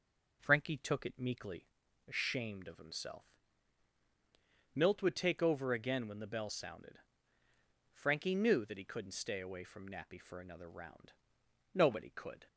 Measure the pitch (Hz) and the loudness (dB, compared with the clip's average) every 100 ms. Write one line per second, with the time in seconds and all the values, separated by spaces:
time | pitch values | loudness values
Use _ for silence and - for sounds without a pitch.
0 | _ _ _ _ - 147 - 147 - 143 | _ _ _ _ 4 4 6 -4 0 0
1 | 120 - 127 120 104 87 _ _ _ _ | 0 -2 -4 -2 -6 -8 _ _ _ _
2 | - - - 135 113 98 87 82 80 78 | -8 -2 -2 -2 -4 -6 -10 -14 -10 -8
3 | - - _ _ _ _ _ _ _ _ | -8 -10 _ _ _ _ _ _ _ _
4 | _ _ _ _ _ _ _ 131 175 208 | _ _ _ _ _ _ _ 4 4 4
5 | 190 - 180 160 165 143 131 120 117 131 | 0 2 0 4 2 4 0 0 0 -2
6 | 110 104 107 113 104 - 85 85 85 - | -2 -6 -4 -4 -4 -6 -8 -12 -16 -20
7 | _ _ _ _ _ _ _ _ _ - | _ _ _ _ _ _ _ _ _ -2
8 | 143 147 185 190 226 160 104 98 95 117 | 0 2 2 4 6 6 4 -8 -6 -6
9 | 95 - - 98 92 92 90 104 95 92 | -6 -6 -4 -2 -4 -6 -8 -12 -10 -10
10 | 82 90 - 90 90 85 85 87 85 - | -10 -14 -12 -12 -10 -12 -12 -12 -12 -14
11 | - - _ _ _ _ _ 185 156 107 | -20 -20 _ _ _ _ _ 6 6 6
12 | - - - - - | -8 -10 -10 -12 -18